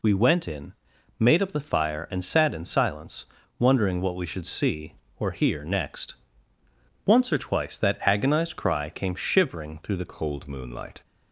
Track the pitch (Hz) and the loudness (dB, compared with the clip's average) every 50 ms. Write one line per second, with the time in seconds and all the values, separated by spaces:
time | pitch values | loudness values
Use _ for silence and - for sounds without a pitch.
0 | - 107 101 95 110 131 170 175 - - 76 71 73 87 - _ _ _ _ _ | 4 4 4 6 4 4 4 2 0 -4 -6 -8 -10 -12 -16 _ _ _ _ _
1 | _ _ _ _ 110 117 147 175 196 180 - 151 143 - - 80 78 78 76 76 | _ _ _ _ 4 4 6 4 2 -2 -2 -6 -2 0 0 2 2 0 -2 -4
2 | 85 - 95 92 90 - - 160 156 147 98 80 85 - - 139 123 101 76 76 | -6 -4 -4 -4 -2 0 2 2 2 2 0 -4 -6 -2 0 2 2 2 -2 -6
3 | 80 87 - - - _ - - _ _ _ _ 120 127 135 123 107 95 90 90 | -12 -12 -12 -14 -14 _ -20 -20 _ _ _ _ 4 4 6 6 4 2 2 2
4 | 90 92 90 92 92 87 - 92 85 - - - 151 127 85 76 78 - - - | 0 -2 -2 -2 -4 -4 -4 -6 -6 -4 -4 0 0 0 -2 -2 -8 -12 -14 -20
5 | _ _ _ _ 110 95 87 - 156 131 85 73 73 80 98 92 76 - - - | _ _ _ _ -4 -4 -2 0 0 0 0 -2 -2 -2 -2 -2 -2 -4 -6 -10
6 | - - - _ _ _ _ _ _ _ _ _ _ _ _ _ _ _ _ _ | -10 -10 -12 _ _ _ _ _ _ _ _ _ _ _ _ _ _ _ _ _
7 | _ - 220 254 240 - - 127 - - 101 82 73 76 - - - 101 104 - | _ 4 4 4 4 2 -2 -2 0 0 0 -2 0 -2 -4 0 0 0 0 2
8 | - 98 101 104 110 139 147 156 170 165 - - - 98 80 73 73 76 - - | 2 2 2 2 2 2 2 0 0 -4 -6 -2 0 0 0 0 -2 -6 -6 -4
9 | 98 92 87 - - - - 190 180 - - 82 76 78 78 80 - - 101 87 | -4 -4 -4 -4 -4 0 2 2 2 2 -2 -8 -8 -8 -10 -10 -4 -4 -2 -2
10 | 87 - - - 80 76 73 71 - 71 69 67 64 60 60 55 50 50 - - | -2 -8 -6 -4 -4 -4 -4 -4 -6 -8 -8 -8 -8 -8 -8 -10 -10 -10 -12 -16
11 | _ _ _ _ _ _ | _ _ _ _ _ _